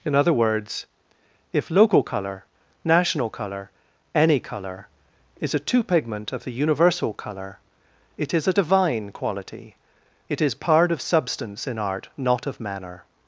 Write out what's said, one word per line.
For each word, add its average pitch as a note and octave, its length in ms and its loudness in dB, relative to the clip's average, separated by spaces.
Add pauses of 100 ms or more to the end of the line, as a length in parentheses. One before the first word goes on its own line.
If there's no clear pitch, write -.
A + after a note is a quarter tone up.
In C#3+ 100 0
other C#3+ 180 4
words, A2 520 0 (680)
if D#3 160 -2
local F#3 320 6
color, G2 440 -4 (380)
national E3 460 2
color, G2 400 -6 (460)
any D#3 240 4
color, F#2+ 480 -10 (520)
is - 140 -4
a D3 60 0
two A#3+ 240 0
pigment A#2 480 -2
of B2+ 120 -8
the C3 80 -8
universal C#3+ 640 2
color, F#2+ 460 -10 (580)
it D3 160 -4
is E3 140 0
a F#3 60 2
divine E3 600 0
quality, A2 640 -8 (540)
it - 120 -2
is C#3 140 2
part E3 360 4
of E3 100 -4
substance B2 680 -2
in A2+ 120 -4
art G2 280 -2 (100)
not B2 300 0
of C3+ 140 -8
manner. F#2+ 440 -8 (220)